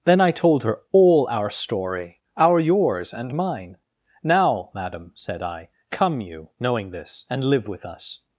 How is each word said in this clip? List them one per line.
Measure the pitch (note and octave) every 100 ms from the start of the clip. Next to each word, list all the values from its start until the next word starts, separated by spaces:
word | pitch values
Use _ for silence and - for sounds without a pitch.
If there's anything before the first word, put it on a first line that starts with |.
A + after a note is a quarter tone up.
Then | - F#3
I | F3+
told | D#3+ E3+ D3
her | A2 - _
all | F#3+ F3+ D#3+ B2
our | A2+ G#2
story | - - G#2 F#2 F#2 F2 _ _ -
our | E3 E3+
yours | D#3+ G3 D#3+ F#2 A2
and | A2+ A#2+
mine. | D3 F#3 B2+ F2+ F#2+ _ _ _ _
'Now, | D3+ F3+ F3 G#2+ F2+
madam,' | G2+ F#2 E2+ F2 -
said | - F2
I, | F2 E2+ E2+ _ _
'come | - F#3+ C#3
you, | F#2 D#2+ D#2+ _
knowing | B2 A#2+ G2
this, | F2 D2 - -
and | B2+
live | C3 C#3 G#2
with | F2+
us. | F2+ E2 - - _